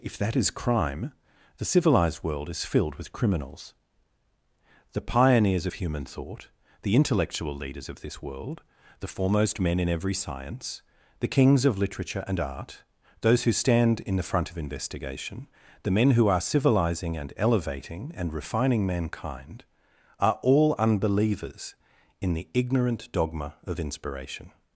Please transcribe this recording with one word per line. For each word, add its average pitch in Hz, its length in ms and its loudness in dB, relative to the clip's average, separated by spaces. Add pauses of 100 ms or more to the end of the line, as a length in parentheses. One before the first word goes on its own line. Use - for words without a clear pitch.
If - 160 -12
that 107 180 -2
is 117 140 2
crime, 98 640 -2 (460)
the - 80 -6
civilized 113 580 4
world 76 260 -2
is - 160 -8
filled 92 300 0
with - 160 -10
criminals. 76 640 -2 (1160)
The 107 80 -4
pioneers 110 680 4
of 92 80 -2
human 76 320 -4
thought, 76 420 -12 (360)
the 104 120 0
intellectual 90 580 2
leaders 69 360 -10
of 78 100 -12
this - 220 -12
world, 71 420 -10 (380)
the 92 60 -8
foremost 101 520 0
men 90 200 2
in 87 100 2
every 85 240 -2
science, - 720 -10 (380)
the - 140 -4
kings 131 300 6
of 107 140 2
literature 95 480 -4
and 95 120 -2
art, 69 440 -8 (400)
those 117 220 4
who 117 80 4
stand 117 480 4
in 95 160 -2
the 90 120 -2
front 87 220 0
of 85 80 -10
investigation, 71 920 -8 (340)
the 101 80 -2
men 113 200 6
who 117 180 6
are 90 140 4
civilizing 87 760 2
and 73 220 -8
elevating 92 760 -2
and 82 200 -4
refining 113 500 0
mankind, 82 800 -6 (560)
are 104 220 2
all 151 340 4
unbelievers 104 960 0 (460)
in 90 140 0
the 82 180 -4
ignorant 123 600 0
dogma 80 420 -2 (100)
of 82 140 -4
inspiration. 71 720 -8 (240)